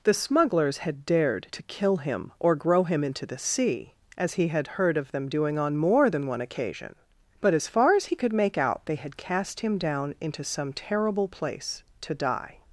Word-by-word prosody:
The 210 Hz, -, +6 dB
smugglers 195 Hz, -, +3 dB
had 145 Hz, -5 st, -6 dB
dared 165 Hz, -2 st, +2 dB
to -, -, -9 dB
kill 195 Hz, -1 st, 0 dB
him 135 Hz, -5 st, -5 dB
or 170 Hz, 0 st, +5 dB
grow 175 Hz, +4 st, +4 dB
him 165 Hz, -5 st, 0 dB
into 135 Hz, -2 st, -4 dB
the 125 Hz, -, -9 dB
sea, 245 Hz, -, -1 dB, 0.2 s
as 180 Hz, -2 st, -1 dB
he 175 Hz, -4 st, +2 dB
had 155 Hz, -4 st, -1 dB
heard 175 Hz, -5 st, +1 dB
of 135 Hz, -2 st, -4 dB
them 135 Hz, -1 st, -4 dB
doing 150 Hz, 0 st, 0 dB
on 145 Hz, 0 st, 0 dB
more 235 Hz, -, +6 dB
than 145 Hz, -10 st, -1 dB
one 125 Hz, -2 st, -3 dB
occasion, 120 Hz, -, -7 dB, 0.4 s
but 200 Hz, -4 st, +4 dB
as 155 Hz, -, +1 dB
far 250 Hz, +11 st, +6 dB
as 405 Hz, -, +3 dB
he 345 Hz, -, -2 dB
could 245 Hz, -5 st, 0 dB
make 205 Hz, -4 st, +1 dB
out 130 Hz, -5 st, 0 dB
they 155 Hz, -, -2 dB
had 145 Hz, 0 st, -12 dB
cast 185 Hz, +1 st, -3 dB
him 215 Hz, -3 st, 0 dB
down 145 Hz, -4 st, -2 dB
into 150 Hz, -2 st, -6 dB
some 145 Hz, -1 st, -4 dB
terrible 210 Hz, +4 st, -1 dB
place -, -, -6 dB, 0.2 s
to -, -, -5 dB
die. -, -, -3 dB
165 Hz, 205 wpm, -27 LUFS, 145-200 Hz, 0.4 s, The